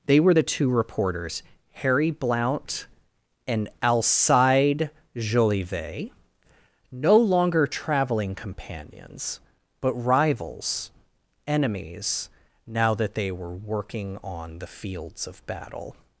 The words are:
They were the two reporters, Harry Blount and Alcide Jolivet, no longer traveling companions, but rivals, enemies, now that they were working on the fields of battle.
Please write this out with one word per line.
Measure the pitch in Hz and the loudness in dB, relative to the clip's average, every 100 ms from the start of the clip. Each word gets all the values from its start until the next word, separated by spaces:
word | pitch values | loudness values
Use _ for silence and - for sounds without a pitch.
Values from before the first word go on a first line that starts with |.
They | - 147 | 6 6
were | 180 | 8
the | 165 | 4
two | 151 - 135 | 2 0 2
reporters, | 120 - - 95 85 85 - - - _ | 2 0 0 -2 -2 -6 -10 -12 -20 _
Harry | - 135 131 160 | -4 0 2 2
Blount | 160 123 120 120 143 - - - _ _ _ _ _ - | 0 0 2 0 -2 -6 -10 -12 _ _ _ _ _ -4
and | 113 104 _ | -2 -2 _
Alcide | 120 120 - - - 131 131 135 143 147 151 _ _ 120 | 2 2 2 0 4 6 6 6 4 2 -4 _ _ -6
Jolivet, | 110 120 110 101 90 92 78 92 214 _ _ _ _ _ _ _ _ | 0 2 4 2 -2 -6 -6 -8 -10 _ _ _ _ _ _ _ _
no | 127 151 214 | -2 4 6
longer | 226 180 180 165 143 | 6 4 4 4 2
traveling | - - 143 135 113 98 95 | -2 0 0 2 0 -2 -6
companions, | 104 92 - 82 78 50 50 - - - _ _ _ _ | -8 -10 -10 -12 -12 -18 -18 -10 -10 -10 _ _ _ _
but | 127 | -4
rivals, | 123 120 131 156 120 82 - - - - - _ _ _ _ - | -2 2 4 4 0 -6 -8 -6 -8 -10 -20 _ _ _ _ -4
enemies, | 151 135 98 82 87 104 - - - _ _ - | -2 0 -4 -8 -8 -6 -6 -8 -18 _ _ -8
now | 113 113 | 0 0
that | 110 107 - | 2 -2 -2
they | 98 | -4
were | 90 87 | -4 -8
working | 90 107 107 101 113 98 98 | -10 -6 -6 -4 -8 -8 -8
on | 95 87 82 82 | -8 -8 -10 -10
the | 87 | -14
fields | - 98 90 80 - - | -10 -8 -6 -10 -10 -12
of | 98 - | -10 -10
battle. | 92 - - - - _ _ | -10 -10 -12 -12 -14 _ _